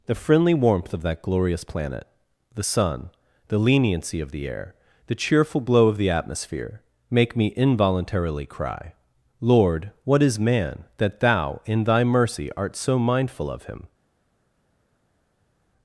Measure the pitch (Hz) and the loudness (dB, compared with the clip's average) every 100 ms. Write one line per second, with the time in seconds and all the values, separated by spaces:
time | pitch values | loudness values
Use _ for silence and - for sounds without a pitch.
0 | - 117 - 156 175 165 120 95 - 87 | -4 -6 4 4 4 4 4 2 -2 -4
1 | 82 82 - 92 90 85 - 85 73 58 | -4 -4 -2 0 0 -2 -6 -8 -6 -8
2 | - _ _ _ _ 110 98 - 92 64 | -12 _ _ _ _ -8 -4 -2 -2 -4
3 | 87 _ _ _ _ 104 113 139 120 85 | -12 _ _ _ _ 0 2 4 2 0
4 | - 85 71 76 69 53 50 _ _ _ | -4 -8 -8 -8 -8 -10 -12 _ _ _
5 | _ 120 - 151 156 156 120 120 110 104 | _ -8 2 2 2 -2 2 6 6 4
6 | 98 82 55 - - 73 57 107 _ _ | 0 0 -2 -10 -8 -10 -10 -14 _ _
7 | _ 120 120 120 107 - 135 117 98 92 | _ 2 2 0 -2 2 0 2 2 0
8 | 90 98 85 73 69 - 65 50 82 _ | -2 -4 -2 -6 -10 -8 -8 -8 -14 _
9 | _ _ _ _ 117 120 92 80 98 _ | _ _ _ _ 4 4 4 0 -8 _
10 | - 143 143 107 110 123 80 - - - | 0 2 2 2 0 0 -2 -8 -18 -4
11 | 104 - 120 104 73 - - 110 110 113 | -4 0 2 2 -2 -6 -4 -2 2 2
12 | 120 123 117 - 73 - 98 - - 131 | 2 2 0 -2 -10 -6 -8 -4 -2 0
13 | 120 127 131 - 73 62 - 53 - _ | 0 0 -4 -6 -8 -8 -12 -16 -18 _
14 | _ _ _ _ _ _ _ _ _ _ | _ _ _ _ _ _ _ _ _ _
15 | _ _ _ _ _ _ _ _ | _ _ _ _ _ _ _ _